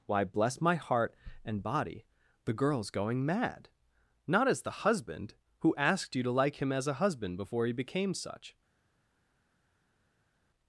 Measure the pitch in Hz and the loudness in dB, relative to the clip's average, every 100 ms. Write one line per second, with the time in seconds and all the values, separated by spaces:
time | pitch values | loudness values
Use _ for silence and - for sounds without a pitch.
0 | - 101 98 104 113 131 165 170 - 120 | 2 0 2 2 0 2 2 2 0 0
1 | 113 - - - - 104 107 147 98 - | 0 -4 -16 -12 -6 -4 -2 -2 -2 -8
2 | - _ _ _ - 110 139 139 98 101 | -18 _ _ _ -6 0 2 2 -2 -2
3 | 104 127 139 202 254 - - _ _ _ | 0 0 0 0 -2 -6 -20 _ _ _
4 | _ _ - 190 254 156 - - 196 226 | _ _ 0 4 4 0 -4 0 2 2
5 | 113 80 101 - _ _ 160 156 143 190 | -2 -8 -10 -12 _ _ 2 4 2 2
6 | - 131 123 123 143 - 139 135 135 131 | -2 -2 2 4 2 2 0 0 -2 0
7 | 202 135 98 90 101 117 117 123 127 185 | 0 0 -4 -4 -4 0 0 -2 -4 -2
8 | 196 - - - - _ _ _ _ _ | -2 -4 -6 -12 -16 _ _ _ _ _
9 | _ _ _ _ _ _ _ _ _ _ | _ _ _ _ _ _ _ _ _ _
10 | _ _ _ _ _ _ | _ _ _ _ _ _